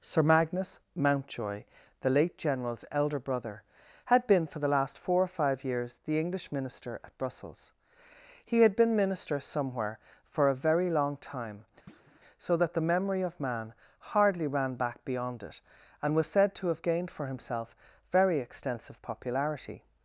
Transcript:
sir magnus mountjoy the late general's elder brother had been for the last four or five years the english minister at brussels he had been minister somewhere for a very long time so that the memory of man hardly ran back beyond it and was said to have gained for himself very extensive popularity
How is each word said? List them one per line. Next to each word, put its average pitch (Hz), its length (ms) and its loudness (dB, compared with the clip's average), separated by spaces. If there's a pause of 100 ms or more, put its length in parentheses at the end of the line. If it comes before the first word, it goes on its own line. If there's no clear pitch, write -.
sir - 200 2
magnus 160 560 2 (160)
mountjoy 135 680 -2 (340)
the 135 100 0
late 147 260 2
general's 127 560 -2
elder 147 280 0
brother 120 420 -6 (440)
had 247 200 4
been 175 220 4
for - 100 -12
the 143 100 0
last 139 300 2
four 180 240 0
or 185 60 0
five 139 360 -2
years 123 420 -4
the 156 120 0
english 175 340 -4
minister 131 520 -6
at - 160 -20
brussels 104 520 -8 (720)
he 233 180 2
had 220 140 6
been 226 200 4
minister 190 440 0
somewhere 123 600 -2 (240)
for 143 260 2
a 135 60 2
very 160 340 0
long 147 280 0
time 107 480 -8 (720)
so - 180 0
that 165 180 0
the 165 80 0
memory 190 400 0
of 175 180 -6
man 117 340 -4 (260)
hardly 190 480 2
ran 135 260 0
back 120 300 -4
beyond 123 400 -4
it 76 180 -14 (400)
and 151 140 0
was 160 100 4
said 196 300 2
to 180 140 -2
have 160 120 -2
gained 175 300 -2
for 147 160 -6
himself 120 480 -6 (360)
very 185 300 4
extensive - 640 -6
popularity 131 840 -4 (200)